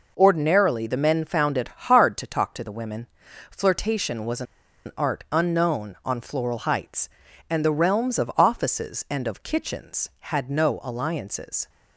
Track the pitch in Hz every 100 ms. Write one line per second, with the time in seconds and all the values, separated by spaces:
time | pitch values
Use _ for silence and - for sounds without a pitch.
0 | _ - 196 165 151 190 190 117 113 127
1 | 151 160 156 165 147 131 117 - - 247
2 | 143 101 - - 101 - 110 104 113 107
3 | 120 _ - - - - 196 180 214 220
4 | - 117 110 120 127 _ _ _ - -
5 | 143 104 - 156 175 170 170 131 107 -
6 | - 123 - 139 123 117 151 120 - -
7 | - _ - - _ 160 156 151 175 208
8 | 254 233 123 - 185 240 139 - - -
9 | - 143 117 98 - - - 67 - -
10 | - _ - 147 127 143 156 95 131 120
11 | 143 165 98 - - - - _ _